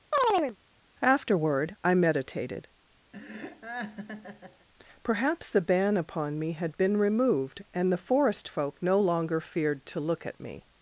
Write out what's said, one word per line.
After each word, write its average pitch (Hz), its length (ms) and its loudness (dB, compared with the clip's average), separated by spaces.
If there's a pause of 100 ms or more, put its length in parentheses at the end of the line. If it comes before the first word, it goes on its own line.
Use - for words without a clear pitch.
(1000)
Afterward, 165 800 2
I 180 100 4
meditated. 151 720 0 (2250)
Perhaps 240 480 0
the 190 120 4
ban 196 340 2
upon 151 420 -4
me 156 140 -4
had 160 260 -6
been 196 200 2
removed 208 640 0 (100)
and 180 180 2
the 175 60 0
forest 254 500 0
folk 143 340 -4
no 185 180 2
longer 165 420 0
feared 151 460 -2
to - 140 -6
look 160 260 -4
at - 140 -10
me. 107 240 -12 (180)